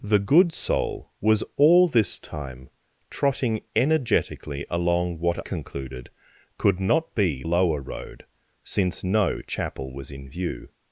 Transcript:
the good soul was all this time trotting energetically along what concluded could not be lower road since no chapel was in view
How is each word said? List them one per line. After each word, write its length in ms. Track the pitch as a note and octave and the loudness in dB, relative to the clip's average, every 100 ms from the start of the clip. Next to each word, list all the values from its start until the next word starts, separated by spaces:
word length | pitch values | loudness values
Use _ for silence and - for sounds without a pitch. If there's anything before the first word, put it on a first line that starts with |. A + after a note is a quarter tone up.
the 160 | G#2+ G#2 | 2 2
good 320 | G2 D3+ F3+ | 6 4 4
soul 600 | - - C#2 A#1 G#1 - _ | 0 0 0 0 -6 -12 _
was 220 | G#2+ A2 - - | 2 2 0 2
all 300 | D3+ F3 F3+ | 6 6 4
this 300 | B2 G2 - | 2 2 -2
time 540 | - D#2 C2+ B1+ C2 _ _ _ _ | -6 -6 -6 -8 -14 _ _ _ _
trotting 500 | - C#3 - A#2+ A2 _ | -2 -2 0 -2 -2 _
energetically 920 | G#2+ C#3 D#3+ A#2+ F#2+ - D2 - C#2 - | -2 2 0 2 0 0 -8 -6 -6 -2
along 520 | F2 F2 F2 F2+ E2 | 0 2 2 0 -2
what 240 | E2+ E2+ | -2 -2
concluded 680 | - F2 D2 C#2+ C2 B1+ B1 _ _ _ _ _ | -4 -6 -4 -6 -6 -8 -12 _ _ _ _ _
could 240 | G#2 F2+ | 0 2
not 320 | F#2+ C#3+ - | 0 0 0
be 300 | - F#2+ C2 | -2 0 0
lower 360 | D#2 E2+ F#2 D2+ | 0 2 2 0
road 440 | C2 A#1+ A#1 A1+ - _ _ _ | -4 -8 -8 -14 -20 _ _ _
since 400 | - - F#2 - | -4 0 0 0
no 360 | F#2 G#2+ F2 A#1 | 0 2 2 -2
chapel 520 | - - E2 - C2+ | -6 -4 -4 -4 -8
was 180 | C2 B1+ | -8 -8
in 160 | C#2 C2+ | -10 -8
view 400 | D#2+ F2 A#1+ A1+ _ _ | -4 -4 -4 -12 _ _